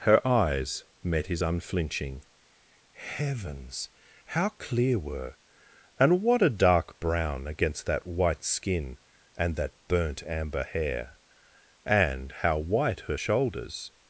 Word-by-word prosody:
Her 110 +3 +7
eyes 90 - +2 0.2
met 80 -3 0
his 90 -1 -1
unflinching. 80 -5 -2 0.7
Heavens! 80 - -6 0.4
how 180 +6 0
clear 125 - 0
were, 70 -5 -8 0.6
and 180 +2 +6
what 240 +2 +4
a - - +8
dark 90 -6 +4
brown 80 -5 -1
against 75 0 -2
that - - -1
white 85 -2 0
skin, 80 -9 -1 0.4
and 85 -2 -1
that - - -3
burnt 85 -6 0
amber 80 -2 -3
hair! - - -4 0.7
And 70 -11 +3
how 80 -2 +1
white 80 - 0
her - - -4
shoulders. - - -1
85 Hz, 120 wpm, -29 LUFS, 75-105 Hz, 0.7 s, a